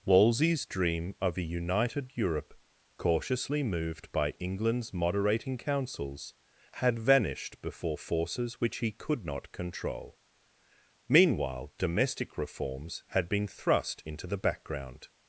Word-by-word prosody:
Wolsey's 115 - +6
dream 85 0 -1
of 90 -4 +1
a 90 - 0
united 95 - -1
Europe, 90 -10 -1 0.4
cautiously 130 - +1
moved 80 -7 -3
by 75 0 +1
England's 110 +6 -1
moderating 100 +8 +1
counsels, 125 - -4 0.4
had 125 -2 +2
vanished 125 -2 +3
before 80 -3 -4
forces 115 +9 -2
which 120 - 0
he 115 -2 0
could 115 - -3
not 70 -3 -6
control. 90 -1 -6 0.9
Meanwhile 65 +2 +5
domestic 85 -2 0
reforms 70 +4 -5
had 90 -2 +1
been 105 0 +1
thrust - - 0
into 75 +3 -8
the 100 - -2
background. 70 -8 -4
95 Hz, 120 wpm, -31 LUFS, 85-120 Hz, 0.9 s, Wolsey's